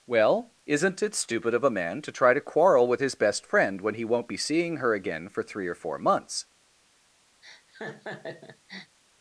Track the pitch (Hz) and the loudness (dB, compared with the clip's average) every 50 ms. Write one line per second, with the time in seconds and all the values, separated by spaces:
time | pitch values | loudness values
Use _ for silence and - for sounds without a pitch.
0 | _ - 120 110 107 123 170 226 240 - _ _ _ - 147 143 185 190 185 - | _ 2 4 4 6 6 4 2 -2 -8 _ _ _ -2 0 2 2 0 0 -2
1 | - 208 - - - - 117 110 - 117 113 120 120 120 113 95 85 85 95 143 | -4 -4 -2 -6 -6 -4 -4 -2 0 0 0 2 2 2 2 0 -2 -2 -4 -6
2 | - - - - 139 123 123 143 - - - 147 165 190 160 127 123 123 123 117 | -10 -10 -2 4 4 4 4 4 -2 -2 2 4 4 6 6 6 4 4 2 0
3 | 139 131 - _ 110 104 101 - - - - 208 160 104 95 92 95 107 107 113 | 0 -4 0 _ 0 0 0 -2 -6 0 2 2 2 2 0 -2 -4 -4 -4 -4
4 | 117 107 120 117 110 - 104 - - - 147 165 175 170 165 135 127 120 107 101 | -2 -2 -2 -2 -2 -6 -8 -8 -4 -2 0 -2 0 -2 -6 -2 0 0 0 0
5 | 92 101 82 80 82 101 - 113 104 - - 107 92 87 85 - - 82 71 71 | -2 -6 -6 -6 -10 -8 -8 -8 -8 -6 -8 -8 -6 -6 -8 -8 -8 -8 -8 -2
6 | 95 165 196 147 - - - - - _ _ _ _ _ _ _ _ _ _ _ | 0 0 0 0 -2 -8 -12 -12 -12 _ _ _ _ _ _ _ _ _ _ _
7 | _ _ _ _ _ _ _ _ _ - - - _ _ _ - 226 - - - | _ _ _ _ _ _ _ _ _ -20 -20 -20 _ _ _ -14 -14 -14 -14 -14
8 | _ - 196 - - 165 160 - - - - _ _ _ - 190 - _ _ _ | _ -14 -14 -12 -12 -14 -14 -14 -18 -20 -20 _ _ _ -18 -18 -18 _ _ _
9 | _ _ _ _ | _ _ _ _